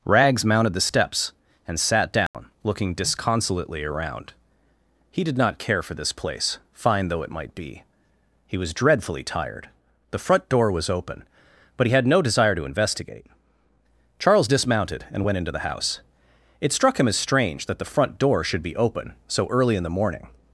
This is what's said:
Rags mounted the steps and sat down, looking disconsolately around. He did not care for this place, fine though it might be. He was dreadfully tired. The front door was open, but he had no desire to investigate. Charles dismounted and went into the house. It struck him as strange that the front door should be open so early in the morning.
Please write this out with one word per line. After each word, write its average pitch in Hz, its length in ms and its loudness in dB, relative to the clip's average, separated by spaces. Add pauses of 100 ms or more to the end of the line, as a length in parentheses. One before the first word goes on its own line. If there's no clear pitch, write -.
Rags 123 400 4
mounted 110 300 2
the 92 80 -2
steps - 500 -2 (360)
and 82 120 -6
sat 101 320 2
down, - 380 -2 (140)
looking 101 320 -2
disconsolately 92 880 -2
around. 73 500 -8 (800)
He 185 120 -2
did 151 140 -2
not 117 220 2
care 95 240 0
for - 100 -10
this 76 180 -6
place, - 460 -6 (160)
fine 98 360 0
though 85 120 -4
it 67 100 -8
might 73 220 -12
be. 73 300 -14 (640)
He 98 100 -6
was 87 160 -4
dreadfully 110 500 2
tired. 65 460 -8 (400)
The 98 100 -6
front 185 300 2
door 117 220 4
was 82 180 -2
open, - 340 -6 (540)
but - 80 2
he 113 80 2
had 131 140 4
no 165 140 6
desire 110 340 2
to 80 100 -6
investigate. 71 600 -4 (920)
Charles 185 300 6
dismounted 117 640 0
and 101 140 -2
went 98 140 0
into 85 140 -4
the 73 80 -6
house. - 400 -4 (600)
It 147 100 0
struck - 260 2
him 131 100 4
as 98 100 0
strange 113 480 0
that - 120 -4
the - 80 -6
front - 320 0
door 131 240 2
should 82 200 -2
be 82 140 -6
open - 380 -2 (140)
so 101 200 -2
early 123 280 2
in 90 80 -2
the 82 60 -4
morning. 92 380 -2 (260)